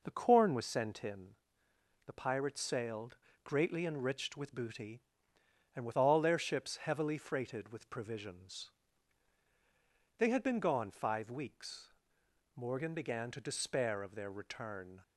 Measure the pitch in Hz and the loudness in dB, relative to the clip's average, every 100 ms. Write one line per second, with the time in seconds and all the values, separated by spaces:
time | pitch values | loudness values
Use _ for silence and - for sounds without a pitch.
0 | - - - 240 214 123 - 131 110 101 | -8 0 8 8 8 4 0 -2 -2 -4
1 | 107 101 92 113 _ _ _ _ _ _ | -8 -8 -14 -20 _ _ _ _ _ _
2 | - - 131 135 139 - - 135 120 110 | -16 -4 0 0 0 -4 -2 0 0 -4
3 | 120 - _ _ - 147 170 165 170 147 | -8 -14 _ _ -2 2 2 0 -2 -2
4 | 127 135 - 147 143 - 117 - 107 120 | -2 -2 -6 -6 -8 -6 -6 -8 -12 -12
5 | _ _ _ _ _ _ _ - 117 143 | _ _ _ _ _ _ _ -8 -2 4
6 | 135 156 160 170 - 143 - - - 147 | 6 8 6 2 2 -2 -2 -6 -2 0
7 | 151 151 - 139 120 117 107 113 - 131 | 0 -2 -2 -4 -2 -6 -8 -12 -10 -10
8 | 107 110 101 90 95 - - _ _ _ | -6 -6 -8 -14 -14 -14 -14 _ _ _
9 | _ _ _ _ _ _ _ _ _ _ | _ _ _ _ _ _ _ _ _ _
10 | _ _ 233 262 269 233 175 135 101 - | _ _ 4 4 2 2 4 2 0 -2
11 | 113 110 107 123 135 _ - - - _ | 0 0 -2 -6 -8 _ -14 -14 -18 _
12 | _ _ _ _ _ - 120 131 160 160 | _ _ _ _ _ -8 -4 -2 -2 -4
13 | 143 117 120 135 131 - - 143 120 101 | -2 -2 -2 -6 -6 -4 0 2 2 0
14 | 98 104 101 98 - - 113 98 92 95 | -4 -6 -8 -8 -10 -8 -6 -8 -10 -16
15 | - | -20